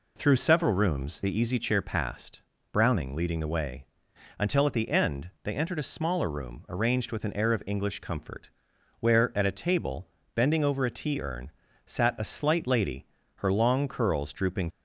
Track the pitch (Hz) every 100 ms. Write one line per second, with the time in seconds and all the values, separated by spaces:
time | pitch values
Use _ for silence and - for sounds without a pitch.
0 | _ - 147 131 - 170 165 95 101 71
1 | 69 - 98 92 117 123 - 104 - 90
2 | 62 - - - _ _ _ 104 117 107
3 | 65 71 85 82 78 80 71 65 - _
4 | _ _ - - 104 139 143 123 110 170
5 | 123 69 85 _ - 95 165 165 139 -
6 | 160 180 95 73 64 60 - 90 113 127
7 | - 110 110 - 113 113 - 101 101 -
8 | - 80 - - - _ _ _ _ _
9 | 117 113 120 104 98 - 170 180 80 67
10 | - _ _ - 135 160 147 135 123 -
11 | 151 135 95 62 62 _ _ _ - -
12 | 120 - 110 - 143 170 117 123 82 65
13 | - _ _ _ 95 98 117 131 143 -
14 | 110 78 76 - 95 98 85 _